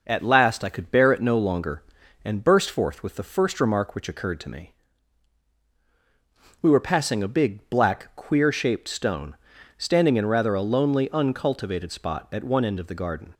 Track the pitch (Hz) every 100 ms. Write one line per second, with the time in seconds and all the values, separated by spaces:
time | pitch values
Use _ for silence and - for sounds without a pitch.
0 | - 117 98 131 120 - 98 - 87 127
1 | 131 131 120 117 98 90 82 71 - _
2 | _ _ 101 104 160 190 - - 82 -
3 | 101 - - - 190 - 120 104 101 107
4 | - - 95 82 - 67 85 _ _ _
5 | _ _ _ _ _ _ _ _ _ _
6 | _ _ _ _ _ _ 165 139 - 170
7 | 143 110 98 143 135 101 _ 120 107 95
8 | - - - 147 147 - 131 104 - -
9 | 113 80 76 - _ - - _ - 175
10 | 165 120 107 113 110 98 101 127 143 139
11 | 135 156 139 127 147 131 95 90 85 -
12 | 85 78 - 104 123 131 113 95 87 87
13 | 87 78 85